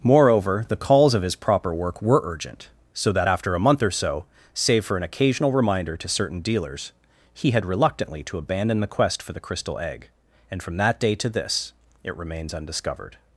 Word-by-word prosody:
Moreover, 115 -7 +6
the - - -1
calls 140 0 +6
of 110 - +2
his 90 -1 -2
proper 85 - 0
work 90 +2 -5
were 130 +8 +5
urgent. 85 -4 -10 0.2
So 110 - +1
that 95 0 +2
after 95 0 +1
a 85 - 0
month 140 +5 +4
or 105 - +2
so, - - -2 0.3
save 110 -2 +3
for 100 -1 -2
an 90 - -5
occasional 135 - +1
reminder 100 -11 0
to - - -10
certain 90 -1 -2
dealers, 110 +5 -4 0.4
he - - 0
had 115 -5 +1
reluctantly 80 -4 -1
to 90 - -7
abandon 100 +7 -1
the 105 - -2
quest - - 0
for - - -11
the - - -12
crystal - - -6
egg, - - -8 0.4
and 90 -3 -8
from 85 -2 -9
that 115 +3 +2
day 110 -4 +2
to 125 - -3
this 85 - -2 0.3
it - - -7
remains 80 -1 -9
undiscovered. 80 -1 -7
95 Hz, 200 wpm, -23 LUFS, 85-115 Hz, 0.4 s, Moreover